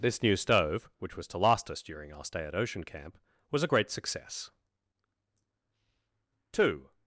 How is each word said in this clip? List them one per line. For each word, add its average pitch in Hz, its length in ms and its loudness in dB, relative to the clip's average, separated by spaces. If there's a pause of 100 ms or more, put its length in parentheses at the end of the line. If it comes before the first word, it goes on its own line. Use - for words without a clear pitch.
This 120 220 0
new 104 120 6
stove, 92 600 2
which - 180 -10
was 82 120 -10
to - 100 -10
last 107 320 4
us 76 140 -10
during 73 280 -14
our 73 140 -14
stay 82 180 -6
at 76 120 -8
Ocean 101 280 -2
Camp, 78 360 -14 (320)
was 147 100 0
a 165 60 0
great 120 260 2
success. - 580 -10 (2000)
Two 90 380 2 (160)